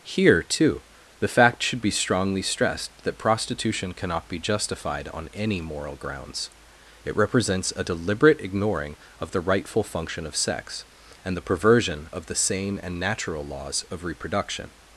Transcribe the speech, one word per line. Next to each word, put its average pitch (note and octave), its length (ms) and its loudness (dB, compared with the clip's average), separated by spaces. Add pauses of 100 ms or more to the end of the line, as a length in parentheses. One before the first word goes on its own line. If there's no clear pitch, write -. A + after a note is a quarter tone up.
Here, C#3+ 400 6
too, A2+ 400 2 (380)
the G2+ 80 0
fact A#2+ 340 6
should B2+ 200 -2
be G#2 100 2
strongly F#2+ 500 0
stressed - 600 -2
that - 160 -4
prostitution A2+ 760 0
cannot E2+ 360 -4
be F2 100 -6
justified D#2 720 -2
on D#2+ 220 -10
any G#2 300 -2
moral D2 340 -8
grounds. - 540 -8 (560)
It - 100 -4
represents G#2 600 2
a F#2+ 80 -2
deliberate G#2 600 4
ignoring F#2 560 -2 (220)
of E2+ 140 -8
the F#2+ 80 0
rightful G2 420 0
function E2+ 420 -6
of D#2 120 -8
sex, - 480 -4 (400)
and F#2 120 -2
the E2 60 -6
perversion F#2 680 4
of E2+ 140 -8
the F2 80 -8
sane G2 460 -2
and F2+ 180 -6
natural F2+ 460 -4
laws C#2 440 -8
of E2+ 140 -10
reproduction. F2+ 680 -4 (260)